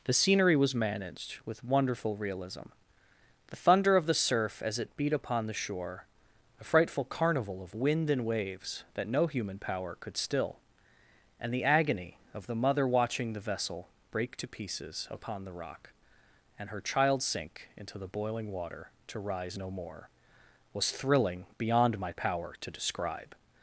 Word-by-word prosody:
The 125 - +2
scenery 190 +2 +7
was 140 -1 +4
managed 105 -6 -3
with 110 -1 -9
wonderful 125 -4 +1
realism. 95 -3 -7 0.8
The - - -11
thunder 195 +2 +7
of 185 -4 +5
the 165 - +4
surf 115 -8 +2
as 110 +2 -1
it 115 - -6
beat 145 +1 0
upon 120 -6 -1
the 110 - -5
shore, 90 -3 -5 0.5
a - - -15
frightful 160 -3 +4
carnival 130 - 0
of 90 - -16
wind 150 +7 +1
and 130 -5 +2
waves 100 -4 -3
that - - -3
no 140 +9 +3
human 115 -10 -4
power 90 -3 -5
could - - -11
still, - - 0 0.8
and 120 +1 -4
the 125 - 0
agony 145 - +3 0.2
of 105 -4 -10
the 120 - -4
mother 135 +3 +3
watching 120 -2 +2
the 105 - -6
vessel 100 - -4 0.2
break - - -2
to - - -6
pieces - - -7
upon 95 - -8
the 95 - -11
rock 85 -1 -12 0.7
and 105 - -9
her 105 -1 -7
child 135 +5 +3
sink - - -3
into 105 0 -12
the 95 - -9
boiling 105 +2 -5
water 85 -3 -8 0.2
to - - -9
rise 95 -3 -5
no 95 -1 -7
more, 90 -3 -10 0.6
was - - +2
thrilling 120 -10 +2
beyond 115 0 +4
my 90 -3 -5
power - - -3
to - - -7
describe. - - -4
115 Hz, 165 wpm, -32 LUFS, 95-135 Hz, 0.8 s, scenery